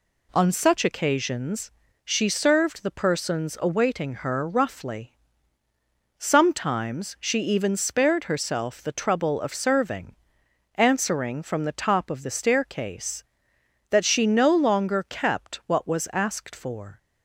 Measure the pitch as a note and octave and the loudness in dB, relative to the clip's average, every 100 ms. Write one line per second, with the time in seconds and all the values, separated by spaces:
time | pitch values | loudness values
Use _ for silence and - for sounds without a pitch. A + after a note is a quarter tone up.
0 | _ _ _ - F3+ - D#4+ E4+ F3 - | _ _ _ 2 2 4 2 2 0 0
1 | D3+ C3+ - B2 C3 A3 - _ _ _ | -2 0 -2 -4 -4 -8 -10 _ _ _
2 | - - G#3+ - D4 D4+ D#4+ - G3 - | -6 -2 0 2 4 4 2 -4 -8 -2
3 | F#3+ F3 - E3 D#3+ - F3 F3 B3 - | 0 0 -2 -4 -4 -4 -2 0 0 0
4 | C#3+ B2 C3+ B2+ D#3 A3 C4+ - C3 A2 | -6 -4 -2 -2 -2 0 -2 -4 -10 -8
5 | A#2 _ _ _ _ _ _ _ _ _ | -12 _ _ _ _ _ _ _ _ _
6 | _ _ - D4 F4 - E3 A#2+ A2+ B2+ | _ _ 4 6 6 2 -2 -2 -2 -6
7 | G3 - - A3+ E3 G3+ G3 G3 - - | -8 -10 -4 -2 0 0 2 0 -2 2
8 | C#4 E4+ - D3+ - B2+ A#2 - D3+ - | 2 2 -2 -4 -2 -4 -4 -6 -8 -4
9 | - F3+ E3 D3 C#3 - C4 C4+ G#3+ G2 | -2 0 0 -2 -4 -4 0 2 0 -6
10 | F2+ _ _ _ _ _ _ - A#3 C4 | -10 _ _ _ _ _ _ 4 4 4
11 | - D#3 B2 C3 - D#3+ D3+ - - F#3+ | 0 0 -2 -4 -4 -2 -2 -2 2 0
12 | - C#3+ C#3 - A#3 B3+ C4+ - G#2+ F2+ | 0 -8 -6 -2 0 0 -2 -8 -8 -8
13 | - - _ _ _ _ _ _ _ G#3 | -10 -10 _ _ _ _ _ _ _ 2
14 | - - A3 A3 C4+ E4+ C4+ G3+ G3 G3 | 4 2 4 6 6 6 4 2 2 -2
15 | - - B3 - _ - - E3+ - D#3+ | -4 -2 -2 -2 _ -18 -2 -2 0 -4
16 | - F#3 G#3 - - - C3 A2+ G2+ G2+ | -2 -4 -4 -6 -14 -12 -10 -10 -12 -18
17 | _ _ | _ _